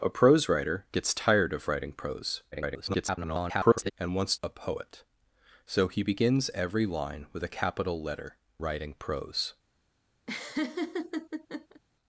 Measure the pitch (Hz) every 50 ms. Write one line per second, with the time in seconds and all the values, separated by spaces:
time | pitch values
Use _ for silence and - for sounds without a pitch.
0 | - 95 - - 123 127 151 160 - - 85 76 71 76 82 95 - _ - 90
1 | - - - - - 117 107 104 92 78 78 73 - - 73 71 - 73 73 -
2 | - 76 - - - - - - _ _ - 73 73 71 69 - - - 95 92
3 | - - 95 87 85 80 80 87 87 87 - 98 - 113 117 - - 98 _ -
4 | 87 87 90 95 95 - - - - 85 - - - - 78 - - _ - -
5 | - _ _ _ _ _ _ _ _ - - - _ - - 104 95 92 - 104
6 | 101 104 98 - 113 120 131 135 131 - - 90 92 90 98 110 113 98 85 78
7 | 71 71 73 76 73 - - 85 80 85 - - - 92 - - 92 92 85 82
8 | 76 76 73 - - 76 - _ _ _ _ - 80 78 76 76 76 76 71 _
9 | - - 78 69 71 76 - - - - - _ _ _ _ _ _ _ _ _
10 | _ _ _ _ _ - - - - - - - 311 240 - 349 320 - - 359
11 | 330 - - 311 - - - 311 - _ - 277 - _ - - _ _ _ _
12 | _